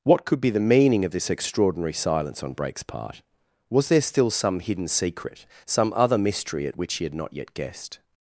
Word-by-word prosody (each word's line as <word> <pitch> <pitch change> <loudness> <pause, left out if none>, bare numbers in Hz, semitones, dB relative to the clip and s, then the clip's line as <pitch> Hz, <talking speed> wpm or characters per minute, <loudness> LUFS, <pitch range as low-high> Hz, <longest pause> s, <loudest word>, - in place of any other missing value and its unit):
What 175 +4 +5
could 155 -4 0
be 130 - +3
the 105 -3 0
meaning 120 -1 +5
of 90 - -4
this - - -3
extraordinary 85 -6 0
silence 75 -3 -2
on 65 - -8
Brake's - - -6
part? - - -12 0.5
Was 135 +4 +3
there 160 0 +5
still 130 -4 +2
some 95 -3 0
hidden 95 -2 -5
secret, 85 +2 -2 0.2
some 110 -1 +1
other 125 +1 +4
mystery 100 -8 -2
at - - -8
which 90 -1 -3
he - - -4
had 80 -3 -5
not 80 -1 -8
yet - - -11
guessed? - - -10
105 Hz, 205 wpm, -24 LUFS, 85-125 Hz, 0.5 s, What